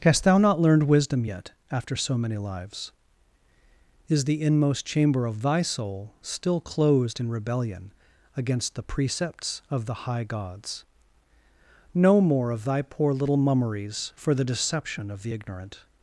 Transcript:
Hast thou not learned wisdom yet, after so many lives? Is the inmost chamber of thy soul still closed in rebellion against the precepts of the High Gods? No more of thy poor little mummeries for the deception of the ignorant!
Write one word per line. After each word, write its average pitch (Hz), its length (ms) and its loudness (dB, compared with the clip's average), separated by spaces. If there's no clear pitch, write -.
Hast 160 200 4
thou 190 160 6
not 202 200 4
learned 156 280 6
wisdom 143 380 2
yet, 98 280 -8
after 127 260 -4
so 127 220 -2
many 113 180 -2
lives? 98 560 -10
Is 147 160 2
the 151 160 0
inmost 147 420 2
chamber 147 400 2
of 110 160 -4
thy 147 220 0
soul 101 580 -6
still - 400 -4
closed 143 580 2
in 117 120 -2
rebellion 113 640 -4
against 127 380 -2
the 117 80 -8
precepts - 880 -4
of 123 160 -4
the 117 80 -6
High 120 200 -4
Gods? 101 600 -10
No 190 260 6
more 139 300 2
of 113 160 -4
thy 139 160 0
poor 143 320 0
little 139 240 2
mummeries 117 800 0
for - 180 0
the 135 100 0
deception 117 680 -4
of 98 120 -10
the 117 120 -6
ignorant! 101 520 -12